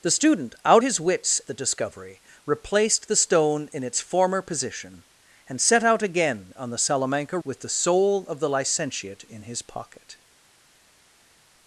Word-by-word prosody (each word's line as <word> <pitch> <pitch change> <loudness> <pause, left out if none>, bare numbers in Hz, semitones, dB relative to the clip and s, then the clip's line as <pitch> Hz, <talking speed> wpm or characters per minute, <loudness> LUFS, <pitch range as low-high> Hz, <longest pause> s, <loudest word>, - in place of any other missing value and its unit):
The 170 - -1
student, 275 - +2
out 230 - +8
his 250 -5 +1
wits 180 +3 +1
the - - -8
discovery, 95 0 -5 0.2
replaced 205 +8 +1
the 215 - -1
stone 150 -4 +3
in 150 -4 -8
its 125 - -2
former 185 +1 0
position, 115 - -7 0.5
and 130 -2 -10
set 230 - +6
out 225 -1 +3
again 155 - -2
on 125 -2 -10
the 120 - -9
Salamanca 145 +6 -1
with 135 -2 -10
the - - -13
soul 190 +2 +2
of 165 -4 -9
the 155 - -1
licentiate 135 - -3
in 110 -2 -20
his 120 +1 -8
pocket. - - -17
150 Hz, 155 wpm, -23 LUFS, 125-190 Hz, 0.5 s, out